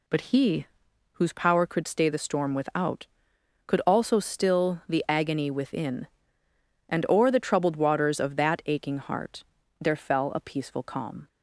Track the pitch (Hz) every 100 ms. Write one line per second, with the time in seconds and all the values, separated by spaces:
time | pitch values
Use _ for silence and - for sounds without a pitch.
0 | _ 160 - 254 254 151 - _ _ _
1 | _ _ 170 - 175 175 175 - - -
2 | 156 147 - 147 139 139 135 - 170 -
3 | - _ _ _ _ _ - 185 - 208
4 | 226 220 - - 190 180 180 170 - 165
5 | - 151 156 156 143 139 139 - 151 127
6 | - _ _ _ _ _ _ _ _ 165
7 | - 190 254 254 - 190 175 156 151 151
8 | 147 151 139 139 151 170 - 151 - 139
9 | - 127 - - _ _ _ _ 156 151
10 | - 135 139 - - 139 - 131 - 131
11 | 113 - 151 _